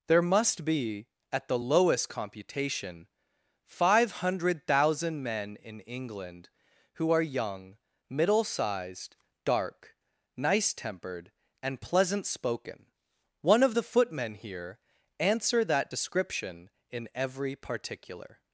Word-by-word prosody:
There 165 +2 +7
must 185 -1 +3
be, 120 -9 -2 0.2
at 135 0 -3
the 125 - 0
lowest 150 +9 +4
computation, 105 - -6 0.6
five 205 +4 +4
hundred 180 -2 -1
thousand 150 +1 +2
men 105 -4 -5
in 110 -1 -15
England 100 -7 -10 0.5
who 160 0 0
are 165 0 +5
young, 100 -10 -4 0.3
middle 180 - +3
sized, 95 - -4 0.3
dark, - - -2 0.4
nice 195 +10 +3
tempered, 90 -1 -9 0.3
and 135 -1 -5
pleasant 190 +2 +2
spoken. 120 -1 -4 0.5
One 210 - +6
of 265 -4 +5
the 235 -1 +2
footmen 155 - +1
here 95 -1 -11 0.4
answer 220 +3 +3
that 140 - +1
description 95 - -3 0.2
in 120 -2 -7
every 135 +1 -3
particular." - - -9
135 Hz, 115 wpm, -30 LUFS, -, 0.6 s, There